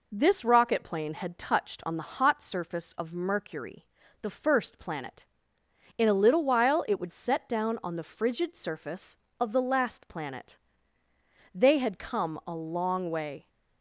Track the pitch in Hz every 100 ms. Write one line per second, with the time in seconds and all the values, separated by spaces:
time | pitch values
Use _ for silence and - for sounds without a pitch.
0 | _ 208 302 392 233 240 233 - - 160
1 | 151 156 180 - - 226 - - - 165
2 | 156 - 262 285 - 185 170 170 - -
3 | 165 175 180 202 - 151 110 - _ _
4 | - _ 208 - 311 269 - _ - 147
5 | 123 - - _ _ _ _ _ _ -
6 | 226 196 214 320 277 240 247 311 - 202
7 | 175 - - 247 - 226 220 233 175 170
8 | 160 - 233 240 339 - - 160 147 185
9 | - - _ _ 233 247 254 262 247 -
10 | _ 170 147 131 - - _ _ _ _
11 | _ _ _ _ - 180 254 302 247 185
12 | - 226 165 156 - 165 160 170 185 185
13 | 175 160 151 143 _ _ _ _